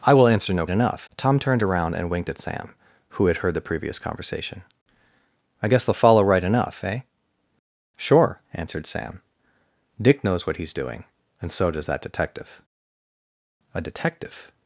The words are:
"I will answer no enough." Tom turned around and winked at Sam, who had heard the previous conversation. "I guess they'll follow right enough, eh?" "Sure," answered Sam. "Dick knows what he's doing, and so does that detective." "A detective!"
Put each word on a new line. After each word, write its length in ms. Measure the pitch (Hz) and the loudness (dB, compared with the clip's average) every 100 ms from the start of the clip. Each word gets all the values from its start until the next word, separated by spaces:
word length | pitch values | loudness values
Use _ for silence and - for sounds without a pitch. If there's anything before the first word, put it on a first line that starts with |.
"I 100 | - | 6
will 140 | 139 120 | 6 6
answer 260 | 107 - | 4 0
no 120 | 90 82 | -2 0
enough." 400 | 98 120 - - | 0 0 -2 -14
Tom 240 | - 131 139 | -4 0 0
turned 240 | - 123 | 0 0
around 320 | 101 90 82 | 2 0 -2
and 160 | 85 85 | -4 -4
winked 180 | 87 78 | -4 -4
at 100 | - | -8
Sam, 340 | - - - _ _ _ _ | -8 -10 -12 _ _ _ _
who 160 | - 92 | 0 2
had 100 | 82 | 2
heard 160 | 90 | -2
the 160 | 80 - | -4 -6
previous 280 | 80 71 69 | -6 -6 -8
conversation. 680 | - - - - - 98 - _ _ _ _ _ _ _ _ _ | -8 -8 -8 -8 -10 -14 -20 _ _ _ _ _ _ _ _ _
"I 40 | 110 | 0
guess 160 | 120 | 2
they'll 200 | - 95 | 2 4
follow 180 | 117 110 | 6 8
right 200 | 98 92 | 6 4
enough, 400 | 90 117 - - | 2 0 -2 -6
eh?" 180 | 98 113 - _ _ _ _ _ _ _ _ | -8 -8 -10 _ _ _ _ _ _ _ _
"Sure," 460 | _ - 147 156 - _ | _ 4 4 4 -2 _
answered 320 | - 85 78 | -10 -8 -8
Sam. 360 | - - 57 92 _ _ _ _ _ _ _ - | -6 -8 -10 -14 _ _ _ _ _ _ _ 0
"Dick 240 | 110 143 | 2 4
knows 220 | 101 90 | 0 -2
what 120 | - 80 | -2 -6
he's 160 | 80 | -8
doing, 320 | - 64 57 - _ _ _ | -8 -8 -10 -16 _ _ _
and 100 | 85 | -8
so 200 | - 90 | -2 -2
does 160 | 78 76 | -2 -6
that 160 | 71 | -6
detective." 580 | - - 78 - - - _ _ _ _ _ _ _ _ _ _ _ | -6 -6 -6 -8 -18 -20 _ _ _ _ _ _ _ _ _ _ _
"A 80 | - | -10
detective!" 680 | 78 - - - - - - _ | -10 -6 -8 -6 -16 -16 -20 _